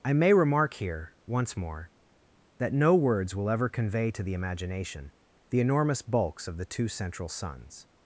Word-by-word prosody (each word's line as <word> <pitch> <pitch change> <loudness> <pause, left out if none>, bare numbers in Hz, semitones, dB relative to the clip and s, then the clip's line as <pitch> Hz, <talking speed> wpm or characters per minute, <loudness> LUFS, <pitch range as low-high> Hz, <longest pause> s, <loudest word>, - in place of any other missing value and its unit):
I 140 +3 +1
may 170 +7 +7
remark 155 -6 +5
here, 80 -5 -7
once 120 0 -2
more, 80 -3 -9 0.7
that - - -2
no 150 +6 +6
words 105 - +2
will 100 +2 -1
ever 120 +3 +1
convey 115 -1 -1
to 105 -1 -7
the 95 +1 -4
imagination, 90 -4 -6 0.4
the 125 - +3
enormous 140 +1 +2
bulks 115 -8 -1
of 90 -3 -8
the 90 - -6
two 115 +6 -3
Central 90 -5 -7
Suns. 70 -10 -10
105 Hz, 170 wpm, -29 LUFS, 90-125 Hz, 0.7 s, may